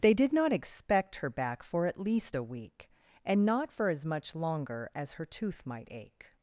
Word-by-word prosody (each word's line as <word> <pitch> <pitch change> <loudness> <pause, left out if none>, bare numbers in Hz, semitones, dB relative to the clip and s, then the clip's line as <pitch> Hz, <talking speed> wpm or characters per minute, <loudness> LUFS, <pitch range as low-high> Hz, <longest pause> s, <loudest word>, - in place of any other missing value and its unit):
They 215 0 +9
did 275 +4 +5
not 315 -1 +5
expect 195 -2 +1
her 140 - -3
back 120 -1 -3
for 170 0 0
at 175 - -2
least 215 -3 0
a 130 - 0
week, 120 -2 -12 0.4
and 200 +1 +5
not 245 +8 +2
for 210 -4 +1
as 160 -3 -2
much 155 0 -3
longer 150 -8 -3
as 145 -1 -6
her 165 - -7
tooth 200 +4 -6
might 120 -3 -9
ache. 115 -3 -15
165 Hz, 205 wpm, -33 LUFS, 130-210 Hz, 0.4 s, They